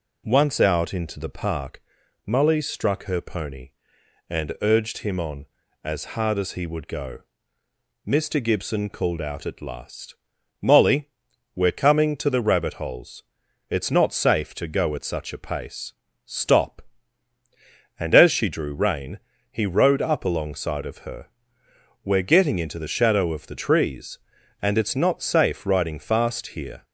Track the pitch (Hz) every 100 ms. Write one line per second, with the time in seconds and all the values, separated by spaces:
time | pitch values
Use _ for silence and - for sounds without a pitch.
0 | _ _ 107 127 147 - 101 87 85 92
1 | 82 - 76 - 107 78 67 - _ _
2 | _ _ - 123 151 156 147 - 104 95
3 | - 90 - 90 76 67 60 _ _ _
4 | _ _ _ 82 76 - 104 113 110 -
5 | 107 92 82 71 69 _ _ _ - 78
6 | - 117 110 101 95 - 85 82 76 78
7 | 67 62 _ _ _ _ _ _ _ _
8 | - 139 - 151 113 107 - 107 104 -
9 | 90 85 76 71 85 - 69 62 - -
10 | - - _ _ _ _ 107 143 98 139
11 | - _ _ _ _ - 90 - 143 151
12 | 156 147 147 127 107 90 82 - 76 64
13 | - - _ _ _ _ _ 95 - 151
14 | 160 - 135 90 78 - 82 95 85 73
15 | - 78 - - - 78 60 - - _
16 | _ _ _ - - 123 67 - - _
17 | _ _ _ _ _ _ _ _ _ _
18 | 82 117 170 - 101 80 73 73 101 76
19 | 67 - _ _ _ - 101 92 135 139
20 | 135 151 95 85 76 - - 73 71 -
21 | - 58 57 _ _ _ _ _ _ _
22 | 98 98 92 165 165 95 82 85 78 -
23 | 117 104 87 76 - - - 160 98 62
24 | - - _ _ _ _ 101 104 107 131
25 | 175 - - 165 107 - 98 95 82 78
26 | - 110 117 - - - 67 57 _